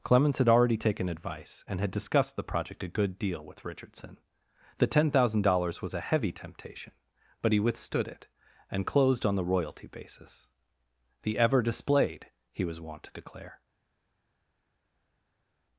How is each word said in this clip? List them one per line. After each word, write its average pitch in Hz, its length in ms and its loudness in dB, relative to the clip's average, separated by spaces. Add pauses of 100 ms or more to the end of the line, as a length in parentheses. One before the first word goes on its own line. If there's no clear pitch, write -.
Clemens 135 360 4
had 120 100 4
already 120 280 6
taken 104 320 0
advice 82 580 -10
and 95 120 -4
had 98 120 0
discussed 127 440 0
the 95 80 -6
project - 400 -6
a 92 40 -6
good 95 300 -2
deal 92 260 -4
with - 220 -16
Richardson. - 520 -12 (600)
The - 100 4
ten 151 240 2
thousand 113 300 4
dollars 90 400 2
was 90 120 -6
a 87 60 -4
heavy 123 320 -2
temptation, - 640 -14 (480)
but - 100 2
he 104 80 4
withstood - 480 -2
it - 200 -14 (440)
and 98 140 -2
closed 131 400 2
on 101 100 2
the 92 80 0
royalty 87 440 -2
basis - 640 -18 (720)
"the 110 140 -2
ever 120 240 4
displayed," 113 680 0 (220)
he - 140 -4
was 82 160 -4
wont 80 240 -12
to - 80 -20
declare. 87 480 -14 (2250)